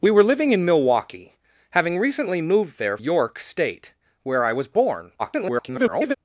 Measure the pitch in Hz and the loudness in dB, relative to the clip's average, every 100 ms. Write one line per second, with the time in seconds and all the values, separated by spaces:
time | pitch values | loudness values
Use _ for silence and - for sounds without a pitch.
0 | 202 208 208 269 302 202 175 160 131 117 | 4 4 4 2 2 2 2 2 4 2
1 | - 90 - _ _ _ _ 180 170 175 | 0 -20 -20 _ _ _ _ 0 0 -2
2 | 262 277 226 180 160 202 185 - 107 101 | -2 -2 -4 -4 2 2 0 -4 -4 -4
3 | 123 170 113 - - - 143 85 - _ | -2 0 0 -6 -12 -4 -4 -4 -20 _
4 | _ _ 131 131 117 120 131 214 254 92 | _ _ -4 -2 0 -2 -2 -2 0 -4
5 | 90 _ 110 302 175 120 - 127 247 - | -10 _ -6 -4 -4 -4 -6 -2 -2 0
6 | 294 277 | -4 -4